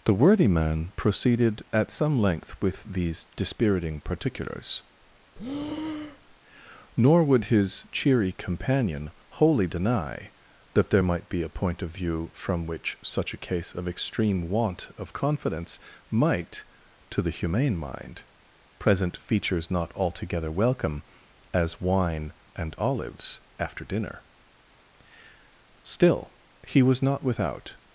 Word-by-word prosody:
The 110 - +6
worthy 180 - +7
man 80 0 +1
proceeded 115 +1 +3
at 110 -2 +2
some 150 -4 +2
length 95 -7 0
with 95 - -2
these 90 -5 -3
dispiriting 85 -9 0
particulars. - - -4 2.1
Nor 150 +9 +8
would 130 -7 +4
his 100 -4 +3
cheery 120 -10 +3
companion 90 - -2 0.2
wholly 155 - +5
deny 90 +1 -2 0.4
that - - +4
there 100 -3 +5
might 85 -2 0
be 85 -2 -2
a 80 - -5
point 90 -1 -3
of 85 -2 -6
view 85 -3 -4
from 85 -3 -3
which 80 -1 -5
such - - -1
a - - -13
case 90 -2 -4
of 90 0 -5
extreme 95 -1 0
want 105 -2 -1
of - - -10
confidence 140 - -2 0.3
might, - - +1 0.5
to - - 0
the - - -1
humane 110 - 0
mind, 70 -6 -10 0.6
present 95 -3 +2
features 90 -6 -1
not 85 -3 -1
altogether 85 -3 -2
welcome 95 - 0 0.5
as 85 -2 0
wine 85 -5 0 0.2
and 80 -2 -6
olives - - -2 0.2
after - - -5
dinner. - - -5 1.6
Still, - - +4 0.4
he 135 - +6
was 130 0 +4
not 135 0 +1
without 125 -3 -2
95 Hz, 120 wpm, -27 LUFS, 85-115 Hz, 2.1 s, Nor